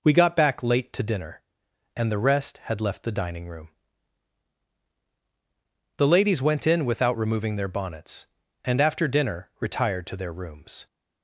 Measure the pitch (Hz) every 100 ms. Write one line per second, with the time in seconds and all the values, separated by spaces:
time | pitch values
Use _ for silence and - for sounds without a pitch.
0 | 156 151 170 165 151 - 120 123 - -
1 | 110 101 82 - _ _ _ _ _ -
2 | 113 104 123 143 - - - 107 107 -
3 | 117 101 87 85 87 82 80 _ _ _
4 | _ _ _ _ _ _ _ _ _ _
5 | _ _ _ _ _ _ _ _ _ -
6 | 143 175 208 151 139 151 160 170 127 117
7 | 123 113 110 110 107 104 98 98 95 82
8 | - - - _ _ _ - 123 151 -
9 | 151 143 127 87 - _ 117 - 117 92
10 | 87 92 92 82 87 76 76 - - _
11 | _ _